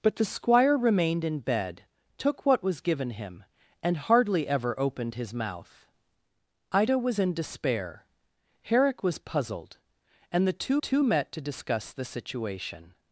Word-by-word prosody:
But 215 - +4
the 220 - +2
Squire 245 +7 +5
remained 175 -9 +2
in 155 -2 -2
bed, 105 -9 -3 0.3
took 285 +1 -1
what 265 -7 +5
was 185 -7 -2
given 140 -8 -1
him, 100 -6 -11 0.4
and 175 0 +1
hardly 205 - +4
ever 130 -3 -1
opened 125 -4 -2
his 120 -3 -7
mouth. 110 -8 -7 0.9
Ida 215 +8 +4
was 245 -4 -1
in 185 -2 +2
despair; 120 - -4 0.6
Herrick 255 +3 +3
was 180 -4 0
puzzled, 110 - -5 0.5
and 180 +2 +3
the 185 - +2
two 275 +9 0
two 290 -1 +2
met 245 -5 +2
to 160 - -7
discuss 130 -6 -4
the 130 - -6
situation. 95 -9 -7
160 Hz, 150 wpm, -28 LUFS, -, 0.9 s, Squire